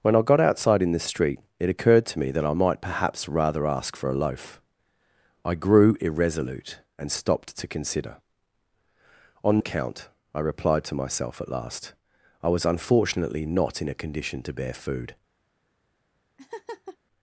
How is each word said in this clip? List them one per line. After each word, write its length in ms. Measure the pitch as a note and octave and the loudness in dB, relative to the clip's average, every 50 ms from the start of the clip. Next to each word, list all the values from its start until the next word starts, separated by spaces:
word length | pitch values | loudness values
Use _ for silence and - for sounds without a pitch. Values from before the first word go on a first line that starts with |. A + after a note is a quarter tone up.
When 140 | - A2 A2 | 4 4 4
I 80 | A2+ A2+ | 4 6
got 160 | B2+ C#3+ D3+ | 4 4 4
outside 420 | D#3+ D#3 - - - A#2 G#2+ G2 | 4 2 2 2 2 4 4 4
in 120 | F#2 F2 E2+ | 4 2 0
the 60 | E2 | 0
street 400 | - - - - E2+ D2 C#2 - _ _ _ _ | -2 -6 -2 0 0 0 0 -6 _ _ _ _
it 100 | F2 F2 | -2 -2
occurred 380 | F2+ - - A2+ A#2 A2+ A2+ | -2 2 6 6 6 6 6
to 120 | - - D#2 | 2 -6 -4
me 120 | C#2+ C2 | -4 -2
that 140 | C2+ D#2+ D2+ | -2 0 0
I 80 | D2+ D2+ | 0 2
might 280 | F2 F#2 F2+ - - | 2 2 2 2 -2
perhaps 480 | - F#2+ E2+ - F#2+ - - - - - | -6 -8 -4 -2 -2 -2 -2 -6 -10 -4
rather 380 | C#2+ D#2+ D#2 D#2 D2+ D#2 D2 | 0 0 0 0 0 0 -2
ask 280 | D2+ C#2+ C2 - - - | -2 -2 -2 -4 -8 -10
for 140 | - - C2+ | -6 -4 -2
a 60 | C2 | -2
loaf. 440 | C#2 D2+ C#2+ B1+ C2 - - - - _ _ _ _ _ _ _ _ _ _ _ _ _ _ _ _ _ | 0 -2 -2 -4 -8 -14 -18 -20 -20 _ _ _ _ _ _ _ _ _ _ _ _ _ _ _ _ _
I 80 | E2+ F2 | -6 -4
grew 420 | E2 F2 F#2+ G#2+ G#2+ G#2 A2 A2 - | -2 4 8 8 10 10 8 6 2
irresolute, 800 | - E2+ D#2 D#2 E2+ E2+ D#2 D#2+ C2+ B1+ C2+ - - - - - _ _ _ | -2 -4 0 0 0 0 0 -2 -6 -6 -8 -10 -14 -16 -18 -20 _ _ _
and 140 | - D2 C#2+ | -12 -8 -8
stopped 440 | - - - - E2 - - - - | -8 -4 -2 -2 -2 -2 -2 -14 -14
to 100 | - - | -12 -12
consider. 500 | - - D#2+ D2 - - D2+ - A1 - - _ _ _ _ _ _ _ _ _ _ _ _ _ _ _ _ _ _ _ _ _ _ _ _ - | -8 -8 -8 -8 -4 -6 -6 -8 -8 -16 -18 _ _ _ _ _ _ _ _ _ _ _ _ _ _ _ _ _ _ _ _ _ _ _ _ 0
"On 200 | G#2 G#2 | 2 2
account," 520 | G#2+ - - - E2 C2 A#1+ - - - - _ _ _ _ - | 2 0 0 -4 -4 -4 -4 -8 -12 -18 -20 _ _ _ _ -6
I 60 | D2+ | -4
replied 460 | D2+ D#2 - - - E2+ D#2 D2+ - | -4 -4 -4 0 2 2 2 2 0
to 100 | - D2+ | -4 -6
myself 460 | C#2 C2+ C2 - - B1+ A#1+ - - | -6 -4 -4 -6 -6 -6 -8 -8 -10
at 80 | - - | -10 -8
last; 440 | B1+ B1 A1+ A#1 - - - - - _ _ _ _ _ _ _ _ _ | -6 -8 -8 -8 -12 -14 -14 -16 -20 _ _ _ _ _ _ _ _ _
I 60 | - | 0
was 180 | E2+ F2 E2+ - | 0 0 2 2
unfortunately 800 | E2+ E2+ E2+ - - B2 A#2 G2+ - - F2+ E2+ A#1+ G#1 D#2 D#2 | 0 0 0 2 4 4 4 4 2 -2 -2 -2 -2 -4 -4 -4
not 360 | D2+ E2+ F#2+ D#2+ - - - | -2 0 0 0 0 -2 -6
in 80 | E2+ C#2+ | -6 -6
a 120 | C#2 - | -6 -6
condition 420 | - D#2+ C#2+ D2+ C#2+ - - C2+ B1 | -8 -6 -6 -6 -6 -6 -8 -8 -8
to 100 | - C2+ | -8 -8
bear 200 | B1+ C2 B1+ B1+ | -6 -6 -6 -8
food. 440 | - - C#2+ C2+ B1+ A#1+ A1+ - _ _ _ _ _ _ _ _ _ _ _ _ _ _ _ _ _ _ _ _ _ _ _ _ _ C4 _ - G4+ _ - A#4 _ _ G4 - _ _ _ _ _ | -8 -6 -6 -6 -6 -6 -10 -14 _ _ _ _ _ _ _ _ _ _ _ _ _ _ _ _ _ _ _ _ _ _ _ _ _ -18 _ -14 -14 _ -14 -16 _ _ -20 -20 _ _ _ _ _